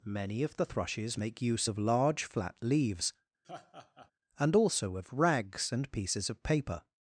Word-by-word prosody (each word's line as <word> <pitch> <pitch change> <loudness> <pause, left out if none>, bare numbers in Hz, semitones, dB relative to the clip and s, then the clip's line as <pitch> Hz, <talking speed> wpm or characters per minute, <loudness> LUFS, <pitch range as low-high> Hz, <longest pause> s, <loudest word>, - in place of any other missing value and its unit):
Many 105 +2 -5
of 150 0 -2
the 180 - +2
Thrushes 115 -6 -4
make 110 +2 -5
use 115 -1 +1
of 110 -2 -3
large 125 +8 +3
flat - - -5
leaves, 115 - +1 1.2
and 145 +5 +3
also 165 - +4
of 95 +5 -11
rags 130 - +2
and 135 +3 -2
pieces 100 -2 -2
of 110 - -11
paper. 155 -3 -1
115 Hz, 155 wpm, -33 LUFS, 105-145 Hz, 1.2 s, also